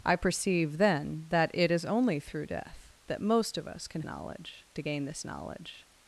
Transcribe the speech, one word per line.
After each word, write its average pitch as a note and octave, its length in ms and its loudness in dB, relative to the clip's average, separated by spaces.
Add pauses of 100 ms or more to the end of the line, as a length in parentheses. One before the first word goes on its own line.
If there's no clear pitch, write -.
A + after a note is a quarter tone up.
"I F3 100 6
perceive, E3+ 600 2
then, D#3 520 2
that D#3+ 240 4
it E3+ 180 4
is E3+ 140 2
only G#3+ 340 2
through D3+ 280 -6
death - 440 -8 (160)
that - 140 -4
most A3 360 2
of E3 100 -6
us - 200 -10
can E3 160 -6
knowledge - 680 -10
to D#3 100 -6
gain D3 240 -2
this C#3+ 200 -8
knowledge." - 640 -10 (200)